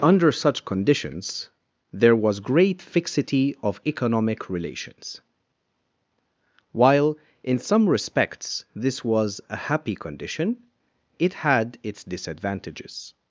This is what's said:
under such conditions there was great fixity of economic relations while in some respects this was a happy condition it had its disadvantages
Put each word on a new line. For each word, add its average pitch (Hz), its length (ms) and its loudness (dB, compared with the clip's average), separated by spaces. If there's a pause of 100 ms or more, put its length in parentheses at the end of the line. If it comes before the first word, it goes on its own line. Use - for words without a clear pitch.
under 170 280 6
such - 340 -2
conditions 95 840 -2 (420)
there 117 220 6
was 107 240 0
great 180 420 2
fixity 139 800 0
of 101 240 -2
economic 113 640 -2
relations - 720 -8 (1500)
while 143 460 4 (260)
in 127 160 0
some 214 280 2
respects - 800 -2 (100)
this 131 280 -4
was 110 460 0
a 104 60 -6
happy 139 380 -4
condition 82 640 -6 (600)
it 180 140 0 (120)
had 120 380 2
its 107 200 -8
disadvantages 90 1120 -8 (160)